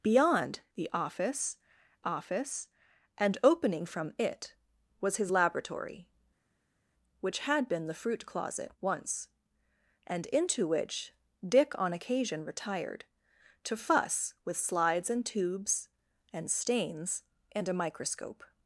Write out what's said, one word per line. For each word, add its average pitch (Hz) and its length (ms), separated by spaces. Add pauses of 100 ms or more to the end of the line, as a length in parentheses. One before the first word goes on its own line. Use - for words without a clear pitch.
Beyond 220 580 (120)
the - 180
office 180 640 (460)
office 175 640 (500)
and 202 260
opening 220 420
from 160 320
it - 380 (460)
was 196 160
his 190 140
laboratory, 175 800 (1160)
which 190 180
had 285 280
been 165 180
the 160 80
fruit 233 320
closet - 460 (100)
once, - 480 (760)
and 175 220
into 294 400
which - 460 (320)
Dick 277 320
on 175 160
occasion 175 500
retired - 600 (580)
to 220 140
fuss - 560 (100)
with 175 140
slides 170 520
and 240 160
tubes 196 600 (460)
and 160 160
stains 170 720 (280)
and 190 180
a 185 40
microscope. - 680 (220)